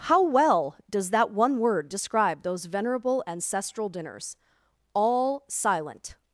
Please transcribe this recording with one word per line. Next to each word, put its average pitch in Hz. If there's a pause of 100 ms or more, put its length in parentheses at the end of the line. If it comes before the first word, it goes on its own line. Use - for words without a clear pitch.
How 359
well 254 (120)
does 190
that 226
one 233
word 196
describe 190
those 180
venerable 240
ancestral 196
dinners 156 (560)
"All 247
silent!" 160 (180)